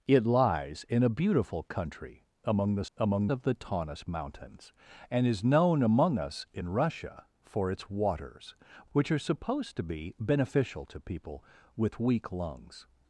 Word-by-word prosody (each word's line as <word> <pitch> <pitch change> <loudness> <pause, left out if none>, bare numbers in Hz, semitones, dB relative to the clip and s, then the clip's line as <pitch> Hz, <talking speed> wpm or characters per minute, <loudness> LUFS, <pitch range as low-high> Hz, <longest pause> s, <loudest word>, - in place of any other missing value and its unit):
It 135 -4 +7
lies 110 - +3
in 120 +2 +4
a 125 - +6
beautiful 180 - +1
country - - -8 0.2
among 100 -1 +2
the 100 -1 -2
among 100 -2 +2
of 130 -2 -1
the 130 -2 +1
Taunus 80 -9 -6
Mountains, 80 -4 -10 0.4
and 125 0 +3
is 115 -4 +1
known 150 +3 +6
among 120 +10 +5
us 70 0 -6
in 90 -2 -7
Russia 150 - -2 0.2
for 95 -1 -2
its 95 +2 -7
waters, 100 -5 -3 0.4
which 145 +1 +2
are 155 - +3
supposed 230 - -3
to - - -2
be 85 +1 -8
beneficial 135 +2 +1
to - - -14
people - - -11 0.3
with 110 0 -1
weak 115 -3 +1
lungs. 85 -8 -9
110 Hz, 155 wpm, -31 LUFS, 90-135 Hz, 0.4 s, It